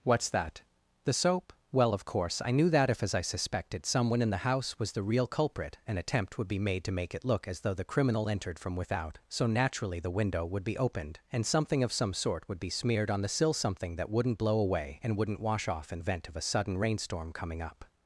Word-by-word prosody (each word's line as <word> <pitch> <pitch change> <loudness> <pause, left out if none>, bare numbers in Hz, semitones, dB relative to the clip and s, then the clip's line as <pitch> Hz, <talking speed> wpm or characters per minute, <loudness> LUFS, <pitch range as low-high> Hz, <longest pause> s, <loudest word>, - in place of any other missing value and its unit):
What's - - +4
that? - - -2 0.4
The - - +2
soap? 180 +1 +3 0.2
Well, 125 -5 +5
of 100 -2 -2
course 85 -1 -1
I 120 - -2
knew 150 +8 +5
that 140 -5 +6
if, 115 - +1
as 100 - 0
I - - +2
suspected, - - -3
someone 120 0 +3
in 110 - +2
the 100 +4 -2
house 130 -1 0
was 110 -4 -2
the 110 - -2
real 120 +4 +3
culprit, 150 +3 -2
an 105 -5 -2
attempt 95 +5 -2
would 120 - -1
be 100 - -2
made 95 -2 0
to 110 - -2
make 90 -2 -3
it - - -7
look 120 -5 0
as 90 -2 -6
though 100 -3 -1
the 95 - -7
criminal 120 -7 +3
entered 95 -5 -3
from 90 +1 -6
without, 85 -3 -4
so - - +1
naturally 115 -6 +1
the 90 +2 -4
window 95 -6 +1
would 95 +3 -4
be 110 - -3
opened, 90 - -2
and 115 -4 0
something 155 -1 +3
of 120 - 0
some 95 -3 +1
sort - - -1
would - - -6
be 90 -1 -6
smeared 105 0 +1
on 100 -1 0
the 100 - -1
sill 160 +5 +4
something 95 - -2
that - - -3
wouldn't 120 +1 +1
blow 110 0 +3
away 85 -9 0
and 110 -3 0
wouldn't 110 -1 -1
wash 110 -1 -1
off 80 -1 -4
in 85 - -6
event 85 0 -3
of - - -16
a - - -2
sudden 100 -2 +1
rainstorm 100 -6 -1
coming 80 0 -7
up. 80 - -11
105 Hz, 245 wpm, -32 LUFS, 90-120 Hz, 0.4 s, that